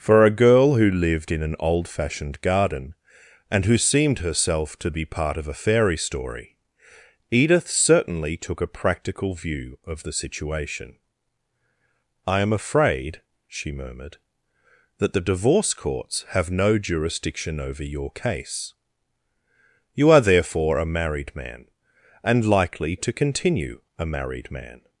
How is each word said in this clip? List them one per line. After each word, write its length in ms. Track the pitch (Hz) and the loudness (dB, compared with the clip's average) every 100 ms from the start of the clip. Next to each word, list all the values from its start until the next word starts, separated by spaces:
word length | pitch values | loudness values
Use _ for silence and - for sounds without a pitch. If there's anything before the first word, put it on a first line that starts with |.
| - | 6
For 180 | 110 | 8
a 120 | 110 107 | 8 6
girl 400 | 120 123 139 127 | 6 8 6 4
who 120 | 104 | 4
lived 420 | 92 85 80 - | 4 2 0 -2
in 120 | 80 | -4
an 120 | 78 78 | -2 -2
old 280 | 82 85 85 | 0 0 -2
fashioned 540 | - 73 - 73 71 | -6 -6 -6 -10 -4
garden, 540 | 92 92 98 69 67 - _ - - _ _ | 0 0 0 -4 -10 -18 _ -20 -20 _ _
and 140 | 101 | -2
who 120 | 92 117 | 2 2
seemed 400 | - 143 151 123 | 4 2 2 0
herself 580 | 85 78 - 80 76 - | -2 -2 0 0 -4 -6
to 100 | 90 | -6
be 280 | 80 78 - | -4 -6 -4
part 200 | 76 76 | -4 -4
of 100 | 76 | -8
a 60 | |
fairy 440 | 71 - 113 104 82 | -4 0 2 2 0
story, 600 | - 69 64 60 - _ _ _ _ - - _ _ | -4 -6 -8 -12 -16 _ _ _ _ -20 -20 _ _
Edith 400 | 117 156 175 - | 2 4 2 2
certainly 640 | - - 165 - 82 76 | 0 6 4 4 -4 -4
took 260 | 85 - 85 | -6 -6 -4
a 140 | 87 | -6
practical 600 | - 98 87 - - 98 | -2 -2 -2 -6 -6 -6
view 420 | 87 85 71 62 62 | -4 -6 -6 -8 -14
of 160 | - 76 | -12 -10
the 100 | 78 | -8
situation. 880 | - 73 - 76 78 71 - 58 _ _ _ _ _ _ _ _ _ _ _ _ _ | -8 -8 -8 -6 -6 -6 -10 -12 _ _ _ _ _ _ _ _ _ _ _ _ _
"I 160 | - 98 | -2 0
am 100 | 104 | 0
afraid," 720 | 107 - 147 143 67 69 - _ _ _ | -2 0 2 2 0 -6 -12 _ _ _
she 240 | - 78 | -10 -8
murmured, 460 | 67 65 62 67 - _ _ _ _ _ _ _ _ | -8 -12 -14 -16 -18 _ _ _ _ _ _ _ _
"that 160 | 101 | -2
the 140 | 98 90 | -2 -2
Divorce 440 | 92 110 190 - | 0 2 2 0
Courts 540 | - 73 64 - - - | -4 -6 -6 -6 -10 -4
have 200 | 95 85 | -4 -2
no 300 | 90 101 110 | 0 2 2
jurisdiction 800 | 98 82 82 - 80 - - 78 | 0 -2 -2 -4 -8 -6 -8 -6
over 240 | 67 69 | -8 -8
your 260 | 73 71 69 | -8 -8 -8
case. 640 | - - 69 - - - _ _ _ _ _ _ _ _ _ _ _ _ | -6 -6 -6 -8 -12 -12 _ _ _ _ _ _ _ _ _ _ _ _
You 160 | - 151 | 2 8
are 120 | 156 | 8
therefore 580 | 101 90 82 85 80 71 | 8 4 4 -2 0 0
a 140 | 82 | 0
married 420 | 82 80 73 69 | -2 -2 -4 -8
man, 320 | 73 62 60 - _ _ _ _ _ | -12 -14 -16 -20 _ _ _ _ _
and 260 | 104 123 107 | 2 2 4
likely 460 | 98 87 - 76 | 2 2 -2 -6
to 180 | 90 - | -4 -6
continue 680 | - 143 135 185 139 67 60 _ - | -2 -2 0 -2 -2 -4 -10 _ -8
a 80 | 82 | -6
married 420 | 73 65 64 - | -4 -6 -8 -10
man. 320 | 65 60 60 _ _ | -12 -12 -20 _ _